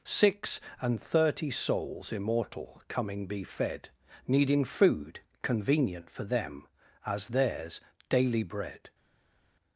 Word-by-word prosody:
Six 205 0 +3 0.2
and 120 -3 0
thirty 160 -2 +2
souls - - -2
immortal, 110 +2 -3
Coming 100 -1 -3
be 100 0 -4
fed; - - -4 0.4
Needing 140 +1 +4
"food 75 -9 +3 0.2
convenient 115 - +1
for - - -7
them," 70 0 -3 0.4
As 105 +1 -3
theirs 120 -10 0 0.3
daily 125 -3 +3
bread. 100 -4 -8
115 Hz, 105 wpm, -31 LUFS, 100-135 Hz, 0.4 s, Needing